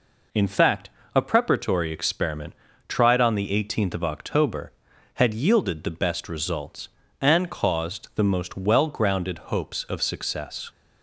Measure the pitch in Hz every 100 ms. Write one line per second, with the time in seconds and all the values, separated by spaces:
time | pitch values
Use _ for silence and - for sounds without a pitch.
0 | _ _ _ 110 101 - 160 104 - _
1 | - 135 - 226 226 123 - 92 82 78
2 | - - 82 76 76 - _ _ - -
3 | 120 123 120 107 92 107 104 - 98 85
4 | 82 73 - 147 143 73 - _ _ _
5 | _ - 120 107 151 226 104 82 87 80
6 | 90 85 - 80 80 80 73 - - _
7 | _ _ 139 165 180 - 98 82 82 -
8 | - - 101 92 87 - 95 120 156 -
9 | 104 95 90 87 - 98 80 - - 90
10 | - - - 78 71 - - _ _ _